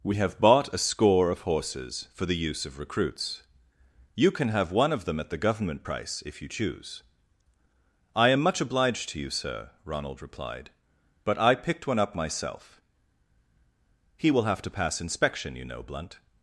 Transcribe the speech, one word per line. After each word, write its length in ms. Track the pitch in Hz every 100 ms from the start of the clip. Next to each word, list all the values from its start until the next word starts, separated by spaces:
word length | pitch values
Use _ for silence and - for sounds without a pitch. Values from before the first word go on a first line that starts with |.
"We 120 | 101
have 240 | 101 95 -
bought 340 | 107 135 139
a 60 | -
score 500 | - - 107 92 87
of 120 | 87
horses 640 | 95 78 - 67 64 - -
for 100 | -
the 100 | 87
use 300 | 87 80 73
of 140 | 76 65
recruits. 640 | 73 - 80 - - - _ _ _ _ _ _ -
You 160 | - 170
can 160 | - 123
have 220 | 107 87
one 200 | 95 147
of 140 | 143
them 140 | 90 78
at 100 | 76
the 80 | 80
Government 480 | 104 110 95 71
price 400 | - 65 - -
if 160 | 73 -
you 60 | 67
choose." 560 | - 101 58 - - _ _ _ _ _ _ _ _ _ _ _
"I 140 | - 120
am 100 | 131
much 220 | 165 -
obliged 480 | 135 127 127 110 -
to 100 | -
you, 100 | 69
sir," 420 | - 69 55 57 _
Ronald 380 | 78 78 71 67
replied, 500 | 69 - 64 62 - _ _ _ _ _
"but 120 | - 104
I 160 | 113
picked 320 | 127 - 160
one 140 | - 117
up 160 | 101
myself." 640 | 87 78 - 69 - - _ _ _ _ _ _ _ _ _ _ _ _ _ _
"He 160 | _ 165
will 120 | 131
have 180 | 110 95
to 100 | -
pass 300 | - 80 -
inspection, 560 | 85 - 143 - - 64
you 80 |
know, 180 | 62 60
Blunt?" 360 | - 69 87 - _ _